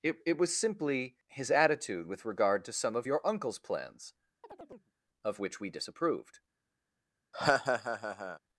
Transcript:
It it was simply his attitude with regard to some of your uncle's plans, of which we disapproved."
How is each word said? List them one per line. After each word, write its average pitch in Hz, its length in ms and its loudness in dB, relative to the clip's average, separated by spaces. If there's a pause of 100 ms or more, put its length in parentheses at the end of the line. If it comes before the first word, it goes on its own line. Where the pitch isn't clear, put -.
It 160 220 0
it 165 140 2
was 175 160 2
simply 143 600 0 (100)
his 131 240 -6
attitude 139 560 4
with 95 180 -8
regard 101 400 4
to 113 80 -10
some 113 220 -2
of 120 120 -2
your 139 220 0
uncle's 190 320 -2
plans, 65 540 -6 (1120)
of 104 140 -4
which 98 200 -6
we 98 120 -8
disapproved." - 720 -4 (2250)